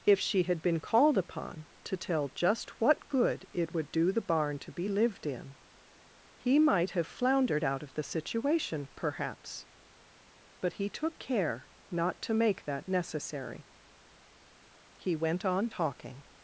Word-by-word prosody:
If 200 -2 +7
she 190 -3 +2
had 175 -2 -1
been 170 -1 +2
called 275 - +5
upon 165 -4 -4 0.2
to - - -3
tell 160 -6 -1
just 205 +7 0
what 295 +6 +4
good 260 -4 +1
it 170 -2 -2
would 160 -3 -2
do 165 +3 +3
the 230 - +1
barn 150 -5 0
to - - -11
be 180 +4 -4
lived 210 0 +1
in, 135 -1 -6 0.8
he 260 +4 +4
might 195 - +5
have 170 -4 0
floundered 255 - +2
out 135 -1 0
of 145 -3 -13
the 150 - -2
situation, 165 - -1
perhaps; - - -5 1.0
but 180 - 0
he 200 0 -3
took 320 +8 -4
care 180 - -1 0.2
not 175 +1 -1
to 225 - -2
make 220 -2 +2
that 140 +1 -4
necessary. 155 -8 -4 1.3
He 180 - -2
went 160 +4 -1
on 190 +5 +1
talking. 145 - -5
180 Hz, 155 wpm, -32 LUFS, 155-225 Hz, 1.3 s, If